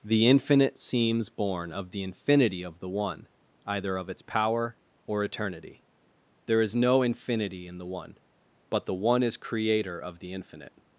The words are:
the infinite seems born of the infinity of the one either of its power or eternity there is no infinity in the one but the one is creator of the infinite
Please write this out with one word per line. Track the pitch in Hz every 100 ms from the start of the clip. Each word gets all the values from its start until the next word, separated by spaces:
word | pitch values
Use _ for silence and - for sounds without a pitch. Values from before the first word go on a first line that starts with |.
the | 104 110 113
infinite | 135 - 139 135 -
seems | - 123 113 113 110
born | - 101 90 85
of | 92 92
the | 101
infinity | 95 - - 143 117 90
of | 90 80
the | 92
one | 98 101 80 - _ _ _ -
either | 101 95 92
of | 90
its | 92
power | - 110 110 117 117 - _ _
or | - 104
eternity | 104 - 104 85 80 - _ _ _ _ _ _ -
there | 113
is | 110
no | 117 123 131
infinity | 127 113 - 113 101 92 87
in | 90
the |
one | 90 92 80 - _ _ _ _ _
but | 107 -
the |
one | 92 110 123
is | 120 -
creator | - 113 110 107 101 85
of | 90 85
the | 90
infinite | 95 - 80 67 _ _